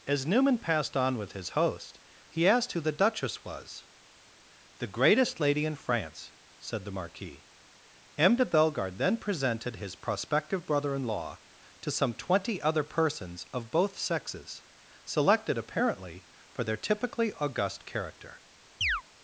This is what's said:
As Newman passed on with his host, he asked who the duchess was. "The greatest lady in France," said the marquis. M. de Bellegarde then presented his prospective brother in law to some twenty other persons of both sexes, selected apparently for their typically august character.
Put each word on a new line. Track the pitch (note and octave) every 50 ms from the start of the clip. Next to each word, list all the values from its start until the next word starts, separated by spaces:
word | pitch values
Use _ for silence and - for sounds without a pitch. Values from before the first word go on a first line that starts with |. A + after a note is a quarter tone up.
| -
As | - C#3+ C#3 C3
Newman | D3 F#3+ B3 C4+ C#4 B3+
passed | A3+ - - D#3+ D#3 C#3+ - -
on | C3+ B2+ C3 C3
with | A2+ G#2 F#2 -
his | G2 F2+ -
host, | - D3+ E3+ D3+ F2+ - - - - - - - - - -
he | - - D#3+ E3
asked | F#3 A3+ B3 A#3 -
who | - E3+
the | C#3+ D#3
duchess | D3 - F#3+ A3+ A3 - - A#2+ - - -
was. | F#2+ E2 C#2 - - - - - - - - - - - - - - - - - - - - - - - -
"The | B2 G#2+ G2
greatest | A2+ B2+ D#3 G#3+ B3+ B3+ - - -
lady | D#3+ C#3+ C#3+ D3 D3+
in | D#3 D#3
France," | - - - A#2+ A2+ F2 D#2 - - - - - - - - -
said | - - - - G#2 F#2+
the | G2+
marquis. | G2 F#2+ F2 D#2+ - - G2+ E2 C#2+ C#2 - - - - - - - - - - - - - - -
M. | - D3+ F#3+ A#3+
de | A#3 B3
Bellegarde | F3+ - D#3 D#3 D#3+ C#3+ A#2+ G2 F#2+ F#2
then | G2 B2+ F3 A3+
presented | A3+ - G#3+ F#3+ D3 C3+ B2+ A2+ A2+ - B2 A#2
his | F2 G2+ F#2+ -
prospective | - - - G#2 - - - D3+ D3+ - - G3 F3+ D#3
brother | - D3+ C#3+ C#3 C#3+ C#3
in | C#3 C3
law | A#2 G#2+ F2 D#2+ D2+ D#2+ - - - - - - - - -
to | - D3+
some | C3+ - C#3 B2 A2+
twenty | - - - F3+ G3 G3 - G#3+ D#3+
other | - D#3 D3+ D#3 C#3+
persons | - - - D#3+ D3+ - - F#2+ F2 F2 F2 - - -
of | B2+ A#2 A2+
both | - E3 F#3+ G3 -
sexes, | - - - E3+ D#3 - - - E2 C#2+ - - - - - - - - - - - -
selected | - - D#3 C#3+ E3+ G#3+ G#3+ - - C3+
apparently | A#2 A2 - - - A#3+ B3+ - F#2 F#2+ F2+ E2 F#2 - - - - - -
for | - - A#2+
their | A2 A2
typically | - - - G#3+ G#3 - - - - A3+ A3 -
august | - D3+ C#3+ A#2+ - G2+ G2 - - -
character. | - - A2+ F#2+ D#2+ - - - - - - - - - - - - - - C6+ - - - - - - -